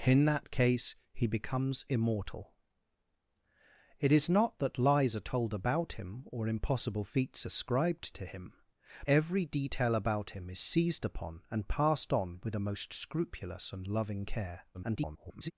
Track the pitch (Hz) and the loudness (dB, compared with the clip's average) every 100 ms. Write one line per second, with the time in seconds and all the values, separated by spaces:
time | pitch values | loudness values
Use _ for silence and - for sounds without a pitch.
0 | - 135 151 151 - - 123 123 - - | 6 6 6 2 -2 2 4 4 -2 -6
1 | _ - 113 107 - 131 131 131 - 127 | _ -2 0 0 -2 -2 0 -2 -2 0
2 | 113 107 - - - _ _ _ _ _ | 2 0 -4 -10 -12 _ _ _ _ _
3 | _ _ _ _ _ _ _ _ _ _ | _ _ _ _ _ _ _ _ _ _
4 | 143 151 143 190 226 _ 135 - 131 143 | 4 4 6 4 2 _ -4 2 4 4
5 | 131 104 - 127 113 104 120 151 170 - | 2 0 -4 -2 -2 -2 -2 -2 -2 -6
6 | 92 113 - 120 110 110 - 127 - 104 | -8 -10 -8 -4 -2 0 0 2 2 0
7 | 104 135 131 - - - - 123 170 165 | 0 -2 -2 -4 -2 -2 0 0 2 -2
8 | - - 98 95 92 - _ _ _ - | -6 -8 -10 -10 -12 -18 _ _ _ -10
9 | - 147 160 190 170 147 139 - 120 113 | 2 2 4 -2 0 -2 0 2 2 2
10 | 107 107 101 101 90 92 - 165 170 165 | 2 -2 -4 -8 -6 -2 0 2 2 0
11 | 110 - 85 82 _ 110 - - 151 156 | -2 -4 -8 -10 _ -4 -2 2 2 2
12 | - 123 92 87 117 107 101 101 - - | 0 -2 -2 -6 -6 -2 -2 -2 0 0
13 | - 160 170 - 90 87 - 98 92 107 | 0 -4 -4 -6 -10 -4 -4 -4 -4 -2
14 | 107 101 98 117 92 87 - 95 107 110 | -2 -4 -2 -2 -2 -10 -14 -10 -4 -2
15 | 151 156 - - - | -4 -6 -16 -8 -8